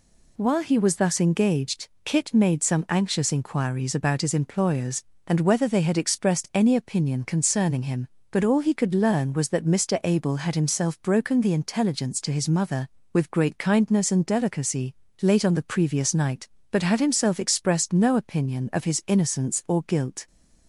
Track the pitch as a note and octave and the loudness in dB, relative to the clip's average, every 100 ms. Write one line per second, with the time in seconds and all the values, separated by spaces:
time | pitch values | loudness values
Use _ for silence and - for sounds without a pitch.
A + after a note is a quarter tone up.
0 | _ _ _ - G#3+ D#4 D#4 C4 G3 F3 | _ _ _ -4 -2 0 2 2 2 2
1 | F#3 - E3+ E3 G#3 D3+ C3+ - - _ | 0 2 2 2 2 0 -2 -10 -12 _
2 | - D4+ - A3+ G3 D#3+ - D#3+ - F3+ | -2 -2 2 2 4 2 0 -2 0 -2
3 | G3 - C#3+ D3 C3+ D3 C3 B2+ C3 D3+ | 0 -2 -2 -2 -4 -4 -4 -4 -4 -2
4 | C#3+ C#3+ D3+ D#3 C#3 - F#3+ C#3 B2+ B2+ | -2 0 0 -2 -2 -2 0 0 -4 -8
5 | - - - E3+ E3+ A#3 B3+ G3+ E3 E3+ | -12 -20 -2 0 2 2 2 2 2 0
6 | D3+ - G3 F3 - G3 A3+ B3+ - F#3+ | -2 -2 0 -2 -2 0 2 2 0 -2
7 | D3 B2+ B2+ E3 - G#3+ F3+ C#3 C3+ B2+ | 0 -2 -2 -2 0 0 0 -2 -4 -6
8 | B2 - _ - G#3+ C#4 D4 - G#3+ F#3+ | -6 -14 _ 0 2 2 0 0 0 2
9 | A3 F3 C3+ C#3+ D3+ E3+ D#3+ F#3 - F#3 | 2 2 0 -2 0 0 0 0 0 -2
10 | F3 E3+ C#3+ C#3+ E3 D#3+ D3+ - E3+ - | 0 0 0 -2 -2 -2 -2 0 -2 -2
11 | - G#3 - B3+ G#3+ F#3+ - A3+ G#3+ C#3 | 0 0 2 0 2 0 -2 -2 -2 -2
12 | C3 - - D3 D3 E3 G3 C3+ C3+ - | -6 -6 -4 -2 0 0 0 -4 -6 -12
13 | - F3 E3 E3 D3+ - F#3 G#3+ G#3+ G#3+ | -2 -2 0 0 0 0 0 2 4 2
14 | G3 F#3 E3+ G#3+ A#3 - C3+ C#3 B2+ - | 2 0 2 0 0 -4 -4 -4 -6 -10
15 | - _ F#3+ G3+ F#3+ E3 - - E3 C#3+ | -20 _ 2 4 2 0 -2 -2 0 0
16 | C3+ D#3+ C#3 C3 - - _ G3+ F3 A3 | 0 0 0 -4 -10 -20 _ -2 2 2
17 | D4 - A3 F#3 - - F#3+ E3+ - F3 | 2 2 0 0 -2 -2 0 0 2 2
18 | A#3 B3 - D#3+ C3+ B2+ B2+ F3 E3 D#3 | 4 2 0 -4 -2 -4 -4 -4 -2 -4
19 | - G3+ D#3+ - C3 - - E3+ - D#3+ | 0 2 2 -2 -4 -4 -2 -2 0 -2
20 | C3 - - _ _ _ | -2 -8 -18 _ _ _